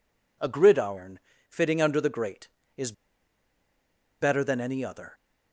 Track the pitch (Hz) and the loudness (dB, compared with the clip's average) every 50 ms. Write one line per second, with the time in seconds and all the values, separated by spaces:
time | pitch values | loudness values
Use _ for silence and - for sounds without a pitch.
0 | _ _ _ _ _ _ _ _ - 139 110 139 175 208 185 135 110 101 98 95 | _ _ _ _ _ _ _ _ -8 -8 0 6 6 8 8 6 2 -4 -8 -10
1 | 90 95 95 - _ _ _ _ _ _ - - 170 156 160 160 156 151 139 151 | -14 -16 -18 -20 _ _ _ _ _ _ -2 0 0 0 2 2 2 2 2 0
2 | 135 147 - 120 113 101 92 _ - _ _ _ _ _ _ - 135 113 107 _ | 0 0 -2 -2 -6 -6 -6 _ -20 _ _ _ _ _ _ -8 -8 -8 -10 _
3 | _ _ _ _ _ _ _ _ _ _ _ _ _ _ _ _ _ _ _ _ | _ _ _ _ _ _ _ _ _ _ _ _ _ _ _ _ _ _ _ _
4 | _ _ _ _ 156 143 139 139 139 135 135 120 120 127 135 131 127 101 - - | _ _ _ _ -2 0 0 0 0 -2 -2 -4 -4 -6 -6 -6 -6 -8 -10 -14
5 | - - - _ _ _ _ _ _ _ | -18 -20 -20 _ _ _ _ _ _ _